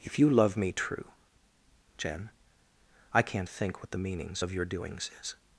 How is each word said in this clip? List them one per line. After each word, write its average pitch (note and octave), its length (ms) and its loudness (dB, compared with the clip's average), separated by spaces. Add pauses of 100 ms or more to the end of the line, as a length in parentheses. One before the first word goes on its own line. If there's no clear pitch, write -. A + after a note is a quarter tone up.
'If - 140 -6
you D3 120 8
love G#2+ 280 6
me F#2+ 140 0
true, - 400 -4 (840)
Jen, F2+ 340 -6 (800)
I A#2 80 8
can't F#2+ 280 -2
think - 340 -4
what - 100 -14
the F#2 80 -4
meanings F#2 460 -4
of F2+ 120 -2
your F2+ 120 -2
doings E2+ 460 -8 (100)
is. - 160 -10 (220)